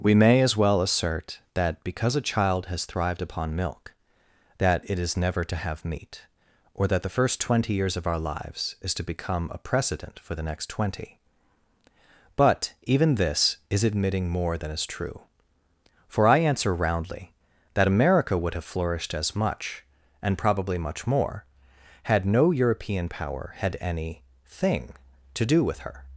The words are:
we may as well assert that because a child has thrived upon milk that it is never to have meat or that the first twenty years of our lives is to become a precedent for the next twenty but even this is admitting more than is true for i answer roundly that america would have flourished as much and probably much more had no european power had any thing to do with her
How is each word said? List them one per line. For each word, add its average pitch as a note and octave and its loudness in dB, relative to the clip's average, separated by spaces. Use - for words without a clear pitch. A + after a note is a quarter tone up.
we G#2 6
may A2+ 8
as B2 2
well G2+ 4
assert E2+ -4
that F2 -2
because A2+ -2
a D3 0
child F#2+ 0
has F2 -6
thrived F2 -4
upon D#2+ -6
milk - -6
that F2+ 2
it F#2+ -2
is F2 -2
never F2+ 0
to F2 -6
have D#2 -6
meat - -8
or G2 0
that F#2 0
the F#2 -6
first B2+ 0
twenty A#2 2
years F#2+ -2
of E2+ -4
our E2+ -2
lives - -8
is F#2 -6
to - -6
become E2+ -4
a - -10
precedent - -4
for - -8
the D#2+ -6
next D#2 -6
twenty - -6
but - 2
even C#3 4
this E2+ 0
is G2+ 2
admitting G2 0
more E2+ -2
than D#2 -8
is D#2 -6
true - -10
for G#2+ 4
i C3 8
answer C#3+ 2
roundly E2+ -2
that F#2+ 4
america A#2+ 4
would E2+ -2
have E2+ -8
flourished E2+ -4
as - -6
much - -4
and G2 0
probably F#2+ 0
much D#2+ -6
more B2 -2
had G2+ 2
no A#2+ 4
european A2 0
power - -8
had F#2 -2
any E2 -4
thing - -2
to A#2+ -2
do C#3+ 4
with D#2+ -2
her - -12